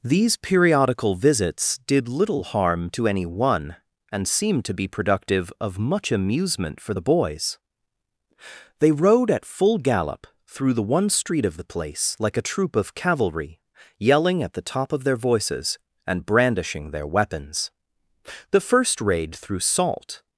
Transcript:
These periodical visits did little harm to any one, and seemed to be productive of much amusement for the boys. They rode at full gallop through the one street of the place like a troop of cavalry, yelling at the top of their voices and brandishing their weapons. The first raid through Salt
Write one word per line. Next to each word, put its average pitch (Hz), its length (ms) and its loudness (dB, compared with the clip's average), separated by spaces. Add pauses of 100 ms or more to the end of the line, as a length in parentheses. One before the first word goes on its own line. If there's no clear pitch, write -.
These 185 320 2
periodical 139 760 2
visits 101 720 2
did 135 240 0
little 147 340 -2
harm 87 480 0
to 117 160 0
any 98 200 0
one, 87 480 -2 (360)
and 98 160 -4
seemed 202 380 0
to 101 80 -4
be 95 140 -2
productive 95 760 0
of 95 160 -6
much 139 340 -2
amusement 104 680 -2
for 107 160 -6
the 92 80 -4
boys. 101 580 -2 (1200)
They 151 140 6
rode 208 360 4
at 143 160 0
full 214 320 2
gallop 113 480 0 (220)
through 131 280 0
the 107 120 0
one 175 220 2
street 160 360 -2
of 82 120 -2
the 85 80 -12
place - 520 -6
like 107 200 -2
a 117 100 -2
troop 190 300 -2
of - 180 -2
cavalry, 82 640 -2 (400)
yelling 156 420 4
at 110 120 -4
the - 80 -6
top 131 320 -4
of 135 100 -4
their 131 140 0
voices 113 640 -2 (280)
and 90 180 -4
brandishing 98 680 0
their 73 160 -6
weapons. 76 680 -2 (760)
The 196 100 4
first - 400 2
raid 82 340 0
through - 240 -6
Salt - 640 -2 (140)